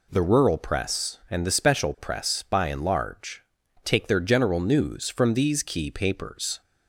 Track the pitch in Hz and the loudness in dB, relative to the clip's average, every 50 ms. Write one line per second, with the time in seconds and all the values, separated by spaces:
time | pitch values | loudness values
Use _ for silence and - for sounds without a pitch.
0 | _ _ - 98 87 85 110 135 139 110 80 76 - - 80 67 - - - - | _ _ 0 0 4 4 4 6 6 4 2 0 -2 -2 -2 -2 -2 -4 -6 -6
1 | - - - _ - - 90 87 85 92 - - - 147 139 - - 76 71 _ | -6 -8 -10 _ -10 -6 -4 -2 -2 0 -2 2 2 2 2 2 -2 -4 -4 _
2 | - - - - - - - - - _ - 95 90 73 71 69 76 90 95 71 | -6 -6 -6 -4 -4 -4 -4 -4 -4 _ 0 0 2 0 -2 -2 -2 0 0 0
3 | 58 50 50 _ - - - - _ _ _ _ _ _ _ - _ - 127 113 | -2 -4 -10 _ -14 -14 -14 -16 _ _ _ _ _ _ _ -12 _ 0 0 0
4 | - - 110 92 85 92 120 127 131 101 85 87 90 101 139 151 95 67 53 50 | 2 2 0 0 4 2 2 4 4 2 2 0 2 2 2 2 2 -2 -6 -8
5 | - - - - 127 117 113 123 139 147 147 143 - - - 87 76 - - - | -8 -8 -2 0 2 2 2 2 0 0 0 -2 -6 -4 -4 -4 -4 -4 -4 -2
6 | 101 95 98 - - - - - - - - - _ _ _ _ _ | -2 -2 -2 -2 -8 -14 -10 -8 -8 -8 -8 -8 _ _ _ _ _